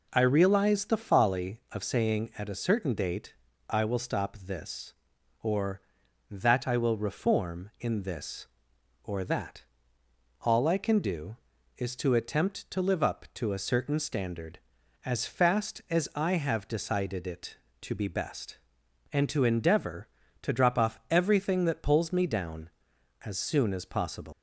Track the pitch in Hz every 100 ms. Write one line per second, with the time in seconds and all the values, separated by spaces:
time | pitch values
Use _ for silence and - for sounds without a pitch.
0 | _ 127 127 147 190 202 208 202 - 214
1 | - 151 107 92 92 110 _ 104 - 123
2 | 110 107 113 - 104 98 - 233 143 104
3 | 92 92 - _ _ _ - 107 110 120
4 | - 107 98 98 92 87 80 - - _
5 | _ _ _ _ 113 104 98 95 _ _
6 | _ _ _ 101 117 127 131 123 117 110
7 | 104 - 233 175 90 85 98 _ 120 110
8 | 92 80 - - - _ _ _ _ _
9 | - 98 92 147 87 - _ _ _ _
10 | _ _ _ _ 117 113 143 196 214 214
11 | 117 82 82 113 _ _ _ - 120 -
12 | 139 120 - 151 190 - - 190 185 180
13 | 123 - - - 113 98 - 127 131 151
14 | - 110 92 85 80 - _ _ _ _
15 | 131 120 - - 175 202 - - _ 165
16 | 139 - 165 180 143 113 - 110 - 104
17 | 98 95 90 85 - - _ _ - 92
18 | 101 92 - - - - _ _ _ _
19 | _ 143 143 151 123 117 151 202 90 85
20 | - _ _ _ - 127 123 123 113 -
21 | _ 170 180 202 196 185 175 - - 151
22 | 165 180 180 110 85 80 80 _ _ _
23 | _ _ 110 98 - 151 110 95 - 107
24 | 85 - 80 -